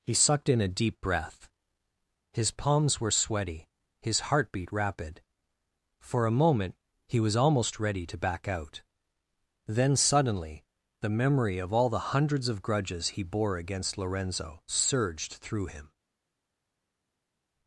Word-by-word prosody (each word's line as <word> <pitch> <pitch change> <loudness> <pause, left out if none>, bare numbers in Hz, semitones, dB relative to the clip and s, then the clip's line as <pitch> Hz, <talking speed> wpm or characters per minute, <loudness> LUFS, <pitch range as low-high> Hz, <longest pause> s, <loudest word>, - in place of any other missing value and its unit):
He 120 - -3
sucked 145 +4 +6
in 120 -5 +4
a 100 - +1
deep 110 +4 -2
breath. - - -4 0.8
His 115 -2 +1
palms 145 -1 +2
were 110 -2 -2
sweaty; 90 -9 0 0.3
his 110 +2 0
heartbeat 105 -11 0
rapid. 100 -6 -5 0.8
For 120 -2 -1
a 115 +5 +2
moment, 115 - +3 0.3
he 120 - -1
was 110 -1 +2
almost 125 -4 +3
ready 100 -5 -2
to 85 - -11
back - - -4
out. - - -6 0.8
Then 130 +5 +2
suddenly, 100 - +3 0.3
the 110 - -3
memory 120 -4 +2
of 90 +1 -7
all 120 +3 +4
the 105 -5 -3
hundreds 140 -2 +1
of 105 -6 -4
grudges 95 -6 -2
he 100 - -6
bore 100 +1 -2
against 95 +3 -5
Lorenzo 95 -1 -5
surged 80 -1 +1
through 100 -5 -6
him. 75 -3 -14
105 Hz, 135 wpm, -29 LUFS, 95-125 Hz, 0.8 s, sucked